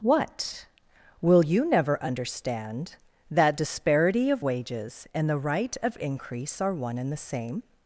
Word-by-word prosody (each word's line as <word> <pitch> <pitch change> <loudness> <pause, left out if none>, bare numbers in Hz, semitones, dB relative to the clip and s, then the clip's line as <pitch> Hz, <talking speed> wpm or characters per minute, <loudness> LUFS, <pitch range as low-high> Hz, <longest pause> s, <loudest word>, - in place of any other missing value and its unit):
What! 275 +8 +1 0.5
will 175 0 +8
you 200 - +2
never 150 - +3
understand 125 +1 -5 0.3
that 150 -3 +5
disparity 170 - +3
of 280 - 0
wages 125 -3 -5
and 155 0 0
the 150 -1 +1
right 160 - -1
of 235 0 -2
increase 135 +2 -6
are 195 0 0
one 120 -5 -5
and 130 +2 -4
the 150 - -6
same? 125 - -6
150 Hz, 145 wpm, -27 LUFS, 125-180 Hz, 0.5 s, will